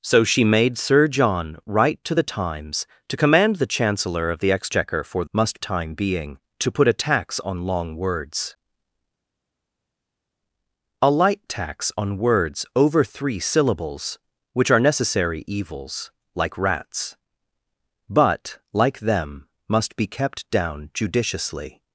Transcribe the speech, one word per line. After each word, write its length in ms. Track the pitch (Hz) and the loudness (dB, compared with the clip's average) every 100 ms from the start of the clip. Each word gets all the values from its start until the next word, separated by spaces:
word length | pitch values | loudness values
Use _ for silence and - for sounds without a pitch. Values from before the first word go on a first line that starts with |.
So 220 | - 120 | 4 4
she 200 | 113 - | 4 2
made 340 | 110 110 123 120 | 4 4 2 -2
Sir 300 | - 139 156 | 2 4 4
John 500 | 131 120 90 80 80 | 2 2 0 -4 -10
write 380 | - 104 131 - | -2 2 2 0
to 100 | - | -2
the 100 | 165 | 0
Times 640 | 160 - 87 78 76 - - _ - | 0 -4 -4 -6 -8 -10 -10 _ -10
to 80 | - | 0
command 400 | 147 160 214 190 | 4 6 4 0
the 100 | 123 | -2
Chancellor 640 | - 113 104 95 85 82 | 0 0 0 -2 -2 -2
of 80 | 82 | 0
the 120 | 95 | 2
Exchequer 520 | 95 - 104 - 80 | 0 0 -2 0 -4
for 220 | - 92 82 | -2 -4 -2
must 300 | 107 110 - | 0 0 -2
time 360 | - 92 80 | -6 -4 -4
being 440 | 80 101 90 73 69 _ _ | -4 -2 -2 -6 -14 _ _
to 100 | 127 | -4
put 160 | 127 131 | 2 2
a 60 | |
tax 480 | 110 - 135 - - | 2 0 -2 -2 -8
on 260 | 95 90 90 | -6 -4 -2
long 300 | 92 85 80 | -2 -2 -4
words; 600 | 92 85 69 - - - _ _ _ _ _ _ _ _ _ _ _ _ _ _ _ _ _ _ _ _ _ _ _ _ | -4 -4 -6 -10 -10 -14 _ _ _ _ _ _ _ _ _ _ _ _ _ _ _ _ _ _ _ _ _ _ _ _
A 100 | 139 | 2
light 300 | 147 190 202 - | 4 2 0 -8
tax 420 | - 80 - - - | -8 -8 -6 -6 -4
on 200 | 101 98 | -4 0
words 480 | 120 107 82 - - | 2 2 0 -4 -4
over 300 | 127 147 160 | 2 4 4
three 380 | 151 - 139 98 | 0 -2 -6 -4
syllables, 760 | - 160 139 87 80 71 - - _ _ _ | -2 2 2 0 -6 -8 -12 -14 _ _ _
which 180 | 120 120 | -2 4
are 80 | 117 | 6
necessary 640 | 135 147 120 104 85 80 | 4 2 0 0 0 -4
evils, 640 | - 101 95 71 67 - - _ _ | -6 -6 -6 -10 -10 -12 -14 _ _
like 220 | - 82 - | -4 -4 0
rats: 600 | 95 78 - - - - _ _ _ _ _ _ _ _ _ | 0 0 -6 -12 -12 -14 _ _ _ _ _ _ _ _ _
but, 500 | 104 127 - - - _ | 2 4 2 -6 -20 _
like 280 | 104 127 - | 0 0 0
them, 500 | 110 98 76 71 - _ - | 0 0 -2 -10 -18 _ -2
must 300 | 110 - - | -2 -2 -4
be 100 | 107 | -6
kept 420 | - 135 - - | -2 -4 -4 -4
down 380 | 107 85 73 76 | -2 -2 -6 -10
judiciously. 880 | - 104 120 113 85 - 73 69 - _ | -6 0 0 -2 -6 -8 -8 -10 -14 _